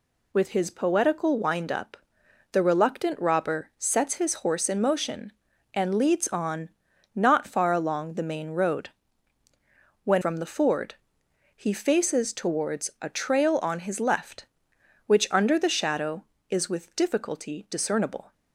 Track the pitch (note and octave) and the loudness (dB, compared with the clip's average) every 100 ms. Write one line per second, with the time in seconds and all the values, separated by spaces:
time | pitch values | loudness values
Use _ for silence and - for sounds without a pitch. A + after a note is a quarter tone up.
0 | _ _ _ G3 F#3 F#3+ F3 - F3+ F#3 | _ _ _ -2 0 -2 -2 -2 0 4
1 | C4+ D#4 D#4+ B3+ D#3+ E3+ E3 - - - | 2 2 0 0 0 -2 -4 -6 -6 -20
2 | _ _ _ _ _ F#3+ F3 F3 A3 - | _ _ _ _ _ 2 4 6 4 2
3 | F4 D#4 F3 D#3+ D#3+ D#3 - _ - A3+ | -4 0 2 2 0 -6 -6 _ -2 0
4 | C#4+ - F4 - E3+ E3 - G3 A#3+ D4+ | 0 -2 -2 -2 -2 -2 -2 0 0 0
5 | - - G#3 _ _ _ _ G3 F#3 G3 | -4 -8 -14 _ _ _ _ -4 0 2
6 | C#4+ E4+ - F3 D#3+ D#3+ D#3+ _ _ _ | 2 2 0 -4 -4 -6 -8 _ _ _
7 | _ G3 A#3 D4 - F#3+ F3 F3 D#3+ D3+ | _ 2 4 4 0 0 2 2 0 -4
8 | D#3+ E3 E3 D#3 D#3 D#3+ F#3 D3 - _ | -6 -6 -4 -6 -6 -2 0 -2 -6 _
9 | _ _ _ _ _ _ _ _ _ _ | _ _ _ _ _ _ _ _ _ _
10 | - F#3+ E3+ E3 E3 - D4 D#3 - - | 0 2 2 -4 -6 0 2 2 -4 -14
11 | _ _ _ _ _ _ G#3+ G3+ - D#4+ | _ _ _ _ _ _ -4 -2 2 2
12 | E4+ C4 A#3 - F3 D#3 D3+ D3+ - _ | 2 0 -2 -4 -4 -2 -4 -6 -8 _
13 | D#3 - - C4 D4+ D#4+ E3 E3+ F#3 G3 | -10 -8 -2 2 2 0 -2 -4 -6 -4
14 | A#3 - - - - _ _ _ _ _ | -2 -2 -4 -20 -20 _ _ _ _ _
15 | - G#3 - F#3+ G#3 D#4+ F4 - D#3+ D3+ | 2 4 4 2 4 2 2 0 -2 -2
16 | D3+ D#3+ _ _ _ F#3+ F3 E3+ - - | -4 -6 _ _ _ -4 -2 -6 -6 -2
17 | F4 A3 - D#3+ - D3+ - E3 - G#3+ | 0 0 -4 -10 -8 -12 -8 -6 -2 0
18 | D#3+ - - _ _ | 0 -4 -12 _ _